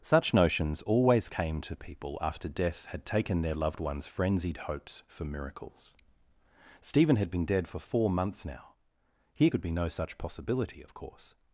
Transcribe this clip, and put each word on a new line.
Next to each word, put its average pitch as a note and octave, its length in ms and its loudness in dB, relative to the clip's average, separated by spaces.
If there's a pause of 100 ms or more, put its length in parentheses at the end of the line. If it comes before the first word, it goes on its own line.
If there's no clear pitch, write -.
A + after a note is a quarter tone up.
Such - 320 4
notions D#2+ 480 4
always B2 480 4
came D#2+ 360 -2
to - 120 -8
people - 460 -10
after D#2+ 260 -4
death E2+ 420 -2
had - 140 -8
taken G2+ 380 0
their D#2+ 140 0
loved D#2 240 -2
ones D2 280 -4
frenzied F2+ 520 0 (100)
hopes - 380 -8
for - 180 -8
miracles! - 720 -10 (840)
Stephen D3+ 340 4
had G2 160 0
been F2 160 0
dead F#2 200 2
for - 120 -10
four A2+ 320 0
months F#2 340 -2
now. C2+ 300 -12 (580)
Here D#3+ 160 4
could G2+ 140 2
be F2 100 -4
no E2+ 160 0
such - 320 -4
possibility, G#2+ 640 -4
of - 120 -20
course. - 400 -16 (180)